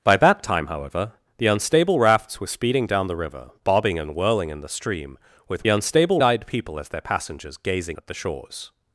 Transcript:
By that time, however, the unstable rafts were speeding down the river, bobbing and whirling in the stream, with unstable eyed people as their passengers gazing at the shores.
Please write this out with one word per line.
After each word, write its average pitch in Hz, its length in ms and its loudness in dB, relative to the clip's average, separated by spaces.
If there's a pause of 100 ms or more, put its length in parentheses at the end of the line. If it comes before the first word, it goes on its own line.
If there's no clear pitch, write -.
By 98 140 6
that 175 240 6
time, 82 240 -2
however, 78 460 -6 (260)
the 117 80 -4
unstable 131 540 2
rafts 110 400 4
were 95 80 -8
speeding 120 400 -2
down 98 180 0
the 90 100 -6
river, 71 360 -10 (120)
bobbing 98 360 2
and 76 160 -8
whirling 95 340 0
in 73 120 -12
the 73 80 -14
stream, 73 480 -8 (300)
with 92 200 -2
unstable 156 560 2
eyed 120 240 2
people 80 340 -6
as 73 80 -12
their 80 120 -8
passengers 78 560 -8
gazing 87 420 -6
at - 100 -20
the - 80 -12
shores. - 560 -10 (240)